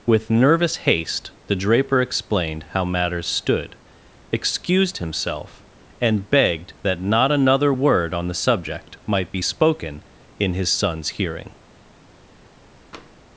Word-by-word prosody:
With 110 -1 +2
nervous 165 +8 +4
haste 80 - 0 0.2
the 100 - 0
draper 120 +7 +2
explained 85 -10 -2
how 95 - 0
matters 90 -1 -2
stood, - - -1 0.6
excused 185 +1 +1
himself, 80 -3 -6 0.4
and 110 -4 +1
begged 85 - +2
that 95 -3 -1
not 110 +8 +3
another 140 0 +4
word 130 - +2
on 85 0 -3
the 90 - -4
subject 95 0 -2
might 95 -4 -2
be 95 -1 -4
spoken 90 - 0 0.4
in 100 -3 0
his 90 -2 -1
son's 80 -6 0
hearing. - - -6
100 Hz, 120 wpm, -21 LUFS, 90-130 Hz, 0.6 s, nervous